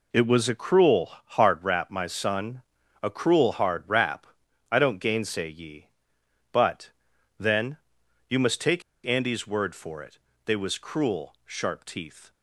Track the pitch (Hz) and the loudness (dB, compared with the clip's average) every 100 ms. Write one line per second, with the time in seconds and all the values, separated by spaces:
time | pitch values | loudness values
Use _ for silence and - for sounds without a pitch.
0 | _ 120 117 123 113 113 - 185 170 104 | _ 0 4 2 2 -6 2 6 6 4
1 | 78 - _ - 104 80 92 87 - 95 | 0 -12 _ 4 4 4 -2 -2 -4 -8
2 | 87 - 107 98 107 127 _ _ _ _ | -8 -4 -4 -4 -6 -12 _ _ _ _
3 | 104 - 165 170 117 92 98 85 - 107 | -8 -2 2 4 4 2 -2 -2 0 0
4 | 90 - _ _ _ _ _ 120 143 95 | 0 -4 _ _ _ _ _ 2 2 0
5 | 117 110 104 - 82 78 80 76 _ _ | -2 -2 -4 -8 -8 -12 -16 -18 _ _
6 | _ _ _ _ _ 120 104 - - _ | _ _ _ _ _ 2 2 0 -20 _
7 | _ _ _ _ 104 107 120 147 _ _ | _ _ _ _ 0 0 -2 -10 _ _
8 | _ _ _ 131 127 - 156 175 - _ | _ _ _ 0 0 0 -2 -2 -6 _
9 | 120 127 123 113 - 104 98 - 85 78 | -4 -2 -2 -6 -4 -4 -4 -6 -14 -12
10 | 69 _ _ _ - 107 95 - - 160 | -16 _ _ _ -4 -4 -4 -8 -8 -2
11 | 139 90 71 _ _ - 101 78 - 98 | -2 -2 -8 _ _ -6 -6 -6 -12 -12
12 | 78 - - _ | -12 -18 -20 _